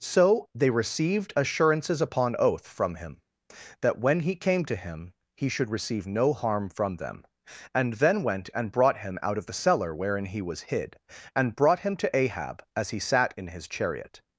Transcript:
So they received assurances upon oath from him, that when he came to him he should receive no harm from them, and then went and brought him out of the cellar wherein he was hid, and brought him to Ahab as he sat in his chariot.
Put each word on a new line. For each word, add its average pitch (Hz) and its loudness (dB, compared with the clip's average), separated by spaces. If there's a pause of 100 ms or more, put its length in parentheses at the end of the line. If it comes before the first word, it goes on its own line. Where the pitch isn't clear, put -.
So 196 4
they 131 4
received 160 0
assurances 156 2
upon 127 0
oath 110 2
from 90 -2
him, 80 -12 (640)
that 120 2
when 143 2
he 170 -2
came 185 0
to 113 -2
him 87 -12 (240)
he 135 -2
should 120 -2
receive 107 -4
no 113 0
harm 104 -2
from 98 -4
them, 60 -10 (480)
and 123 0
then 160 4
went 98 -2
and 110 -4
brought 127 4
him 95 -8
out 104 -2
of 98 -6
the 107 -12
cellar 101 0
wherein 101 -2
he 98 -6
was 85 -6
hid, - -6 (400)
and 131 2
brought 156 4
him 202 -4
to - -2
Ahab 90 -2 (120)
as 110 -2
he 107 -4
sat 127 2
in 95 -10
his 85 -12
chariot. 80 -6 (160)